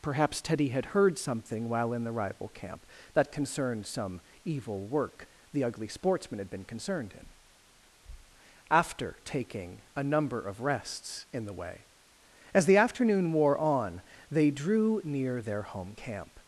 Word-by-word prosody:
Perhaps 150 Hz, 0 st, +1 dB
Teddy 155 Hz, -3 st, +2 dB
had 130 Hz, +1 st, -2 dB
heard 200 Hz, -6 st, +5 dB
something 115 Hz, -2 st, -4 dB
while 115 Hz, 0 st, 0 dB
in 120 Hz, -1 st, -3 dB
the 115 Hz, -, -4 dB
rival 105 Hz, -4 st, -4 dB
camp -, -, -13 dB, 0.3 s
that -, -, +4 dB
concerned 130 Hz, -7 st, -3 dB
some 90 Hz, -2 st, -6 dB, 0.2 s
evil 110 Hz, -, -5 dB
work -, -, -3 dB, 0.3 s
the 145 Hz, -2 st, +1 dB
ugly 110 Hz, -2 st, -4 dB
sportsman 180 Hz, -, -1 dB
had 100 Hz, -1 st, -8 dB
been 95 Hz, +2 st, -10 dB
concerned 120 Hz, -, -6 dB
in. -, -, -20 dB, 1.4 s
After -, -, +3 dB
taking 90 Hz, +1 st, -6 dB
a 140 Hz, -, -2 dB
number 140 Hz, -4 st, +1 dB
of 100 Hz, +1 st, -9 dB
rests 135 Hz, -6 st, -3 dB
in 115 Hz, -, -5 dB
the 100 Hz, -, -9 dB
way, 90 Hz, -1 st, -11 dB, 0.7 s
as 195 Hz, -, +7 dB
the 195 Hz, +1 st, +10 dB
afternoon 210 Hz, -6 st, +5 dB
wore 150 Hz, -2 st, +5 dB
on 125 Hz, -, +1 dB, 0.3 s
they 150 Hz, 0 st, +5 dB
drew 210 Hz, +8 st, +2 dB
near 130 Hz, -4 st, -2 dB
their 105 Hz, -2 st, -4 dB
home 100 Hz, +1 st, -10 dB
camp. -, -, -11 dB
130 Hz, 155 wpm, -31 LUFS, 110-155 Hz, 1.4 s, the